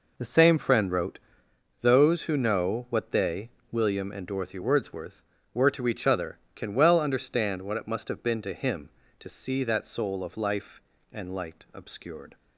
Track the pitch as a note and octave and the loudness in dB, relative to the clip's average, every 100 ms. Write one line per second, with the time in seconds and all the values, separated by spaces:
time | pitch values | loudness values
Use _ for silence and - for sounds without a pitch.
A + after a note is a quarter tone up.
0 | _ _ A#2+ - E3 D#3+ - A#2+ G2 F2+ | _ _ 0 6 6 6 4 2 4 0
1 | F2 - _ _ _ _ _ _ A#2+ B2+ | -2 -6 _ _ _ _ _ _ 4 6
2 | D3+ E3+ - D3 A#2 G2 F2+ A2+ B2 A2+ | 6 2 -2 0 2 2 0 -2 -2 -4
3 | - A2 F#2 F2 A2+ _ _ A#2 G#2+ G2 | 0 0 0 -2 -8 _ _ 0 0 0
4 | G2 G2+ F2+ F#2+ F#2 F#2+ G2+ C#3+ - E2 | -4 -8 -6 -6 -6 -6 0 0 -2 -12
5 | E2 _ _ _ _ B2 C3+ - B2 A2+ | -12 _ _ _ _ 2 2 2 -2 0
6 | C#3 G#2+ E2 - _ - G#2+ G#2+ D#3+ F3 | 2 2 2 -8 _ -10 -4 2 4 4
7 | D3 C3 - B2 G#2+ F#2 F#2+ G#2+ A2+ A2+ | 2 -4 -2 -2 -2 -2 -4 -6 -4 -6
8 | - G2+ A#2 A2+ G2+ F2 C3+ F2 C#2+ _ | -4 -4 -2 -2 -4 -4 -4 -4 -10 _
9 | _ _ - - - C3 A#2 A2 - - | _ _ -12 -10 -4 -2 0 -2 -4 -4
10 | G#2 F#2+ F2+ - G#2 G#2 - - _ _ | -2 -2 -6 -2 -2 -2 -6 -20 _ _
11 | _ A2+ F#2 F#2 E2+ - - - - - | _ -10 -8 -6 -8 -12 -18 -16 -14 -14
12 | F2 D#2 C#2 - _ | -12 -12 -14 -20 _